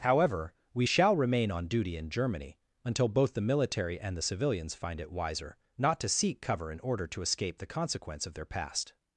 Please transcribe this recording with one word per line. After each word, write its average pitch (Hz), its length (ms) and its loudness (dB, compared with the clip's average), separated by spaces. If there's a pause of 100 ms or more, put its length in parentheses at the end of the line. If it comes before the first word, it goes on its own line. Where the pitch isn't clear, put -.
However, 127 520 4 (200)
we 123 140 4
shall 190 300 6
remain 123 360 4
on 85 160 -2
duty 92 300 0
in 80 120 -6
Germany 87 480 -2 (280)
until 120 240 2
both 131 240 4
the 110 80 -2
military 110 580 0
and 95 160 -4
the 80 60 -4
civilians 95 520 -2
find 85 260 -6
it 78 120 -8
wiser 80 460 -6 (200)
not 147 220 0
to 120 80 -4
seek - 320 0
cover 82 320 -4
in 80 80 -8
order 113 280 -2
to - 140 -8
escape 87 380 -4
the - 80 -10
consequence - 640 -6
of 80 80 -12
their 78 100 -8
past." - 480 -6 (240)